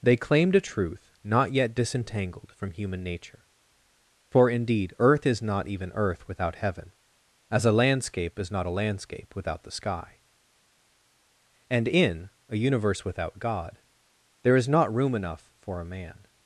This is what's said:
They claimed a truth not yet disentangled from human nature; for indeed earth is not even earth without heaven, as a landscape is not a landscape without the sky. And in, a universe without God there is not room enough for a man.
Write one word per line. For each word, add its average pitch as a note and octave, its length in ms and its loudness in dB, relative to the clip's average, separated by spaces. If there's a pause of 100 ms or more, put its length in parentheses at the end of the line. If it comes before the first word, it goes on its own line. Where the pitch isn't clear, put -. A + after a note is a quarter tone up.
They B2 160 6
claimed E3+ 380 2
a G3 60 6
truth - 500 -6 (120)
not A#2+ 300 2
yet B2 220 0
disentangled A2+ 800 -4
from G2 160 -8
human F#2 320 -8
nature; - 420 -10 (840)
for B2+ 200 8
indeed A#2 480 0
earth C#3 280 4
is B2 160 2
not G#2 260 -2
even F#2 260 -8
earth G2+ 340 -2
without F2 280 -4
heaven, F#2 380 -6 (580)
as G#2+ 140 0
a A#2 60 6
landscape A#2 680 2
is F#2+ 100 -6
not F#2+ 160 -2
a F2 60 -4
landscape G2+ 640 -6
without E2+ 280 -6
the - 80 -16
sky. - 500 -8 (1500)
And A#2+ 180 2
in, G2+ 420 0 (200)
a A2 80 -4
universe A2 480 0
without F2 340 -6
God G2 400 -6 (640)
there B2 120 6
is B2+ 120 2
not D3 260 2
room C3 200 0
enough F2+ 440 -6
for F#2 220 -8
a E2+ 60 -8
man. F2+ 400 -14 (200)